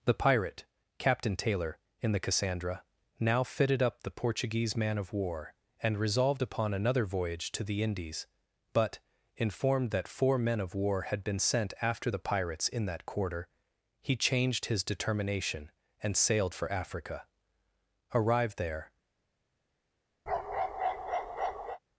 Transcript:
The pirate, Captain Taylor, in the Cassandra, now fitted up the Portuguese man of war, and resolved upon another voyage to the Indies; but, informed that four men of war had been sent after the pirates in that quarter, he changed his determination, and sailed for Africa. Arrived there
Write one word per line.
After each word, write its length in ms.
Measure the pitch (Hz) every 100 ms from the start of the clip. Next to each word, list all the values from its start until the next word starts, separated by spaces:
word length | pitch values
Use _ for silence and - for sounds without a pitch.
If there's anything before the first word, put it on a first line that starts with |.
The 80 | -
pirate, 500 | 117 139 127 90 - - _ _ _
Captain 380 | 135 127 117
Taylor, 420 | 95 117 98 82 - _ _
in 120 | 113
the 80 | 101
Cassandra, 640 | - - 98 90 90 92 _ _ _ _
now 240 | 113 120
fitted 400 | 127 - 135 131
up 180 | 123 -
the 80 | -
Portuguese 680 | - 120 - 117 113 113
man 220 | 113 107 107
of 160 | 95
war, 400 | 104 92 82 76 _ _ _
and 160 | 113
resolved 460 | 104 107 107 131 139
upon 320 | 123 - 107
another 320 | 98 107 131
voyage 480 | 101 95 87 85 -
to 120 | -
the 180 | 104 101
Indies; 440 | 110 95 82 - - _ _ _ _
but, 280 | 117 107 - _ _ _ -
informed 540 | 110 - 135 135 123
that 180 | 98 -
four 300 | - 131 131
men 240 | 117 113
of 120 | 92
war 280 | 98 101 98
had 200 | - 104
been 160 | 101 98
sent 360 | - 123 101 -
after 280 | 117 117 127
the 120 | 101
pirates 480 | - 101 87 80 -
in 180 | 120 101
that 200 | 82 -
quarter, 420 | - 92 85 85 _ _ _ _ _
he 160 | - 131
changed 500 | - 127 127 120 -
his 180 | 107
determination, 880 | - 101 - 107 101 101 - 76 76 _ _ _
and 160 | 107 98
sailed 380 | - 110 92
for 180 | - 82
Africa. 540 | 98 90 87 - 76 - _ _ _ _ _ _ _ _
Arrived 440 | 120 110 120 117 -
there 340 | 85 78 - _ _ _ _ _ _ _ _ _ _ _ _ _ - - - - - - - - - - - - - - - - _